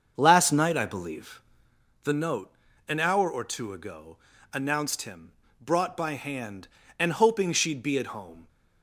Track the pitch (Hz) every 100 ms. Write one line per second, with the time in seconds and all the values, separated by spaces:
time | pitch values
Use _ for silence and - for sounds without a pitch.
0 | _ - 147 180 - 147 165 151 104 98
1 | 87 78 - - _ _ _ _ _ _
2 | 147 147 165 123 92 _ _ _ - 156
3 | 170 202 180 131 110 - 110 92 101 80
4 | 80 82 _ - - 135 139 151 147 -
5 | 120 87 80 _ _ _ 120 170 180 175
6 | 160 135 143 135 110 98 - _ - -
7 | 170 151 226 220 185 160 165 139 143 139
8 | 113 110 90 82 82 _ _ _